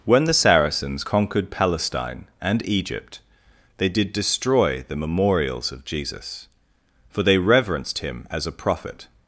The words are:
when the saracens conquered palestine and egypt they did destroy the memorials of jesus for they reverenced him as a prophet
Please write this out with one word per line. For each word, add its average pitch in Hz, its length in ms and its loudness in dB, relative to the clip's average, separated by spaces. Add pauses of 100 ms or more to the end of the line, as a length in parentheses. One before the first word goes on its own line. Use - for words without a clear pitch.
when 123 200 6
the 160 100 2
saracens 76 680 2
conquered 101 500 -2
palestine 67 760 -4 (120)
and 101 240 -2
egypt 92 540 -4 (600)
they 95 100 0
did 98 240 0
destroy 101 760 0
the 73 80 -8
memorials 78 800 0
of 65 120 -16
jesus - 640 -10 (640)
for 101 140 -2
they 95 120 6
reverenced 95 640 2
him 60 320 -8
as 80 160 -6
a 80 60 -6
prophet - 560 -6 (180)